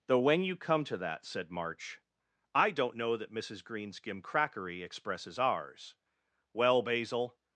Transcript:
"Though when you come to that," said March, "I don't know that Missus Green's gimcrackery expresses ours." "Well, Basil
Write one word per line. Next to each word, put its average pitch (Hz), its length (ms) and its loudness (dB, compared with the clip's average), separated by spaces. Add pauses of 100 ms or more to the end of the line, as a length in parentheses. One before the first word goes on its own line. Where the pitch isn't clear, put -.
"Though 131 120 6
when 147 240 6
you 185 120 -2
come 160 300 2
to 120 120 -6
that," 85 280 -4
said 87 260 -8
March, 85 500 -8 (540)
"I 190 160 4
don't 127 260 0
know 117 200 0
that 107 140 -8
Missus 110 300 -8
Green's 104 380 -10
gimcrackery 98 800 -4
expresses 90 560 -8
ours." 85 560 -2 (600)
"Well, 123 280 6
Basil 117 560 -2 (180)